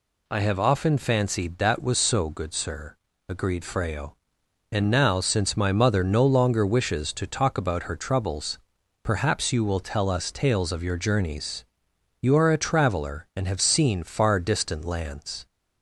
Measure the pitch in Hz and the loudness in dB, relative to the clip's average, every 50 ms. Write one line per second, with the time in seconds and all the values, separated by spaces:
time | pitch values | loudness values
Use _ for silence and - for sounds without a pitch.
0 | _ _ _ _ _ _ 113 107 101 107 101 92 101 123 143 - - 165 151 131 | _ _ _ _ _ _ -2 0 0 0 0 2 2 2 2 2 2 0 0 0
1 | - - 117 107 104 98 - - 90 85 87 - 98 107 117 - - 123 123 - | 0 0 0 0 0 -2 -2 -4 -4 -6 -4 0 2 2 2 2 -2 -2 0 0
2 | - - - 107 82 80 80 - 80 80 - - - 90 80 71 76 71 - _ | 0 0 2 0 0 -2 -4 -8 -10 -6 -6 -6 -6 -6 -8 -8 -12 -14 -18 _
3 | _ _ _ _ _ - 92 - - 95 90 87 - - - 98 87 82 78 73 | _ _ _ _ _ -12 -8 -4 -2 -2 -2 -2 -6 -6 -4 -4 -2 -2 -4 -6
4 | 73 76 - _ _ _ _ _ _ _ _ _ _ _ - 104 101 104 117 135 | -10 -12 -14 _ _ _ _ _ _ _ _ _ _ _ -2 0 2 4 4 4
5 | 143 113 92 92 92 - - 110 98 - - 107 101 98 95 104 120 127 101 95 | 4 4 2 0 -2 0 0 0 0 0 0 0 0 2 4 4 4 4 4 2
6 | 92 92 101 117 131 139 131 127 127 127 120 113 104 95 107 127 123 - 92 76 | 2 2 4 4 4 4 4 4 4 4 2 2 2 2 2 0 0 0 -4 -4
7 | 76 - - - - - - - 135 135 - - 92 90 85 87 - - 85 - | -4 -6 -6 -8 -8 -8 -2 0 0 0 0 0 -2 -2 -2 -2 -4 -6 -8 -8
8 | - - 131 131 110 87 73 76 - - - - _ _ _ _ _ _ _ _ | -2 -2 -2 0 0 -2 -4 -4 -6 -8 -8 -10 _ _ _ _ _ _ _ _
9 | _ - 110 101 127 151 175 - - - 131 117 110 101 98 92 - - - 110 | _ -2 -2 0 0 0 0 0 -2 0 0 0 2 2 0 -2 -2 -2 -2 0
10 | 98 95 92 90 - - - - - 139 117 98 92 82 90 82 85 90 90 87 | 0 2 0 -2 -4 -6 -6 -2 0 2 2 2 0 -2 -4 -4 -2 -4 -4 -2
11 | - 107 104 107 95 80 76 76 - - - - - _ _ _ _ _ _ _ | 0 2 2 2 2 0 -4 -6 -8 -8 -10 -12 -14 _ _ _ _ _ _ _
12 | _ _ _ _ - 123 139 151 160 160 156 151 - - - 160 147 127 98 80 | _ _ _ _ 2 2 4 4 4 4 2 0 0 0 2 2 2 2 2 0
13 | 71 71 73 78 - _ _ 98 95 92 98 90 - - - - 156 127 101 90 | -4 -4 -6 -10 -12 _ _ -4 -2 -2 -2 0 2 2 4 4 4 2 2 0
14 | 80 - - - 110 107 104 92 85 107 104 - - - 82 78 80 85 85 85 | -4 -6 0 2 4 4 4 2 2 0 0 0 0 -4 -6 -6 -4 -4 -4 -4
15 | 82 76 71 73 _ - - - - _ _ _ _ _ _ _ | -4 -6 -10 -12 _ -12 -12 -12 -14 _ _ _ _ _ _ _